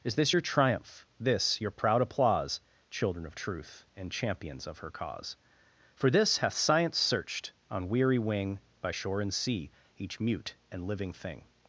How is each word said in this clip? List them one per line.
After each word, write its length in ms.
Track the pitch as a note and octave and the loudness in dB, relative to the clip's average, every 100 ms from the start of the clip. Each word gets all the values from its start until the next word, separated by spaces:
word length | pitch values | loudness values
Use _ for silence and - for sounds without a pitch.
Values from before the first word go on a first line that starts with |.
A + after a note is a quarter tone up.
Is 120 | A#2+ | -2
this 180 | G#2+ D3+ | 0 2
your 80 | F3+ | 2
triumph 640 | - - C3 G#2+ - - - _ | 2 4 4 2 -4 -20 -20 _
this 400 | A#2 G#2 - - | 0 2 2 0
your 120 | G#2 | -4
proud 300 | - A2 A#2 | 0 2 4
applause, 600 | B2+ - B2 F2+ C#2+ - _ _ _ | 2 2 4 4 0 -8 _ _ _
Children 360 | - G#2 E2+ | -2 -2 -2
of 100 | D#2+ | -8
Truth, 500 | - - E2+ - - _ - | -8 -6 -6 -10 -20 _ -12
and 160 | F#2 | -10
champions 520 | - A#2 F#2 D#2+ C2 | -4 -2 -2 -6 -10
of 140 | - E2 | -12 -12
her 100 | D#2+ | -14
cause? 460 | - E2 G1+ - - _ _ _ _ _ | -10 -10 -8 -12 -16 _ _ _ _ _
For 160 | _ C3+ | _ 4
this 280 | D#3+ G#3+ - | 4 4 2
hath 160 | A2+ | 0
Science 440 | - - D#3 E3 - | 0 4 4 4 0
searched, 540 | - G#2+ - - - _ _ | 0 0 -2 -10 -10 _ _
on 180 | G2+ F2+ | -6 0
weary 300 | A#2+ C3 B2+ | 2 4 4
wing, 420 | A2 G#2 G2 G2+ _ _ | 2 0 0 -4 _ _
By 100 | F2+ | -6
shore 300 | - G2 G2 | -4 -2 -2
and 120 | G2+ | -2
sea, 380 | - - G#2+ C#2+ _ _ _ | -2 -2 -2 -4 _ _ _
each 220 | G2 - | -10 -2
mute 380 | A2+ G2 - - _ | 0 0 -4 -14 _
and 120 | F#2 | -8
living 280 | F2+ G2+ F#2+ | -6 -4 -6
thing? 320 | - F2+ B1+ - _ | -6 -10 -12 -16 _